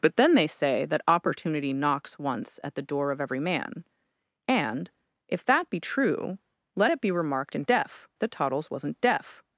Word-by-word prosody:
But 155 - +4
then 290 +8 +7
they 270 - +7
say 145 -2 0
that - - -1
opportunity 155 -4 +2
knocks 140 +1 -1
once 140 -4 -5
at 140 - -9
the 135 - -4
door 140 0 -2
of 140 - -4
every 130 -1 -3
man; 170 +1 -3 0.6
and, - - +1 0.4
if - - -4
that 290 +7 +4
be 185 - -3
true, 195 -5 -1 0.4
let - - +5
it 330 -6 0
be 205 -5 +2
remarked 145 -5 -2
in - - -4
deaf 245 0 +1
that 220 - -1
Toddles 140 +1 -2
wasn't 145 - -6
deaf! 245 - +1
155 Hz, 180 wpm, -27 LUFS, 140-200 Hz, 0.6 s, then